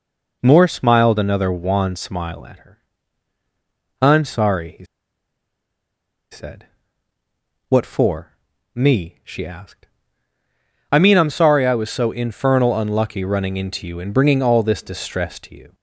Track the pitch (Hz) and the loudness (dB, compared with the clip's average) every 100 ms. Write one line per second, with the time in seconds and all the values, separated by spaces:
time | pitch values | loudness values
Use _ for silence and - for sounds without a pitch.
0 | _ _ _ _ 123 156 180 - 123 117 | _ _ _ _ 4 6 4 0 2 4
1 | 117 104 101 101 95 90 90 98 95 87 | 4 2 0 0 -2 -2 -2 0 -2 -6
2 | - 92 85 85 - 90 _ 101 _ _ | -8 -8 -8 -12 -18 -20 _ _ _ _
3 | _ _ _ _ _ _ _ _ _ _ | _ _ _ _ _ _ _ _ _ _
4 | 135 156 147 - 104 92 82 - 92 _ | 4 4 0 0 0 0 -6 -14 -20 _
5 | _ _ _ _ _ _ _ _ _ _ | _ _ _ _ _ _ _ _ _ _
6 | _ _ _ - 73 - _ _ _ _ | _ _ _ -18 -18 -18 _ _ _ _
7 | _ _ _ _ _ _ _ 127 - - | _ _ _ _ _ _ _ 0 0 0
8 | 113 80 87 _ _ _ _ 120 139 117 | 0 -2 -12 _ _ _ _ -2 0 0
9 | 82 _ - - 85 85 95 _ _ _ | -4 _ -16 -10 -10 -12 -18 _ _ _
10 | _ _ _ _ _ _ _ _ _ 147 | _ _ _ _ _ _ _ _ _ 2
11 | 190 196 156 - 160 147 127 120 110 - | 4 4 2 2 2 4 2 -2 -4 -2
12 | 117 117 120 - 135 131 123 107 107 107 | -4 -2 -8 -2 0 2 2 0 -2 -2
13 | 110 98 95 98 95 95 95 - 87 87 | -2 -4 -2 -2 -2 -4 -6 -8 -10 -8
14 | 95 104 143 135 127 117 107 104 - 92 | -2 2 2 2 2 2 2 -4 -6 -12
15 | - 92 87 - - 76 78 _ | -8 -6 -6 -8 -20 -20 -20 _